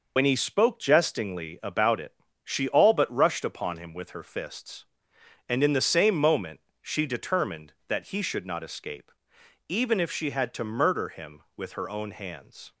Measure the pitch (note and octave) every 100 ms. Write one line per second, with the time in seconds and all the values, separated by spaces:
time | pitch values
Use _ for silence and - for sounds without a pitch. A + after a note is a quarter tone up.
0 | _ C3 C#3 C3 - - A#3+ - - D3+
1 | E3+ - G2+ F2+ E2 E2 G#2 F#2 A2 G#2
2 | D2+ _ _ _ - - C3+ C#3+ G#3 E3
3 | C#3 B2 D#3+ - A#2+ - F#2 E2+ E2+ E2+
4 | F2 E2+ - - D#2 - - - - _
5 | _ _ - _ - B2 D3 C#3 - E3+
6 | G#3+ F3 D3+ C#3+ E2 D2+ _ _ - -
7 | D3+ A#2+ - F#3 B2+ D#2+ D#2 _ _ G2+
8 | - G3+ F#3+ G#2+ F2+ E2+ D#2+ - D#2 D2
9 | _ _ _ _ - _ - G3 A#3 G#3+
10 | E3+ - D3+ C3 B2 - A2 A#2 D#3+ C#3
11 | F2+ - D#2 D2+ _ - F#2 - F2+ G#2
12 | G#2+ F2+ F#2+ D#2 C#2+ - - _